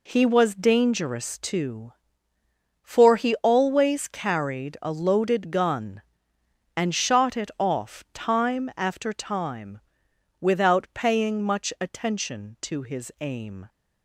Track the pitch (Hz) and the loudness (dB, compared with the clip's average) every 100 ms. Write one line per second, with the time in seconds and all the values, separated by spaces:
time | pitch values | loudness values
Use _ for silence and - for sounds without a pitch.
0 | - 247 254 240 226 196 226 233 247 226 | 0 2 4 4 2 2 2 4 2 0
1 | 151 120 - - - 190 139 110 117 _ | -4 -4 -8 -10 -6 -4 -4 -8 -14 _
2 | _ _ _ _ _ _ _ _ _ - | _ _ _ _ _ _ _ _ _ 8
3 | 233 226 240 220 220 240 269 277 285 285 | 8 8 0 0 4 4 4 2 2 0
4 | - - 202 170 139 131 135 - 156 156 | -8 -6 -4 -2 -2 -6 -10 -8 -8 -2
5 | 175 202 226 233 170 185 180 135 107 98 | 2 2 2 -2 -2 -2 0 -2 -6 -14
6 | _ _ _ _ _ _ _ - 175 160 | _ _ _ _ _ _ _ -4 -2 -2
7 | - 254 262 240 208 - 196 143 107 - | 2 2 2 -2 -10 -4 -2 -2 -6 -18
8 | - - - 226 240 254 262 - 185 - | -20 -10 -2 0 0 -4 -8 -6 -6 -4
9 | 226 208 - 202 165 117 101 104 _ _ | -10 -10 -6 -4 -4 -8 -12 -18 _ _
10 | _ _ _ _ 180 185 196 180 - - | _ _ _ _ 0 4 4 4 0 -2
11 | 240 226 214 214 202 202 - - 185 - | 0 2 0 -2 -2 -2 -4 -8 -10 -6
12 | 233 208 - 113 104 113 - 151 123 131 | -4 -4 -6 -10 -12 -14 -8 -8 -6 -10
13 | 117 - 147 123 110 95 98 _ _ _ | -12 -10 -8 -8 -10 -12 -16 _ _ _